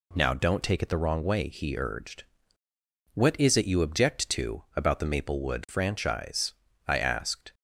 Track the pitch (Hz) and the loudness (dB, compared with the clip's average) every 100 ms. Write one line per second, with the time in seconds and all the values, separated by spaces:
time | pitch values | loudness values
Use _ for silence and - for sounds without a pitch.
0 | _ 87 65 65 85 95 - 92 - 85 | _ 2 2 4 2 2 0 0 0 0
1 | 80 80 82 104 71 - 76 64 64 53 | 2 0 0 0 -2 -4 -4 -2 -4 -6
2 | - - - _ _ _ _ _ _ _ | -12 -18 -20 _ _ _ _ _ _ _
3 | _ - 135 - 139 123 95 90 78 80 | _ 2 2 4 4 4 2 2 2 2
4 | 135 - - - 57 53 - - 73 71 | 2 2 -4 -2 -4 -6 -6 -2 0 0
5 | 78 73 69 71 67 62 - - 95 104 | 0 -2 -2 -4 -2 -6 -4 -2 -2 0
6 | - 57 50 - - _ _ _ - 69 | -4 -4 -6 -6 -6 _ _ _ -2 0
7 | 64 57 - - - _ | 0 -2 -4 -8 -10 _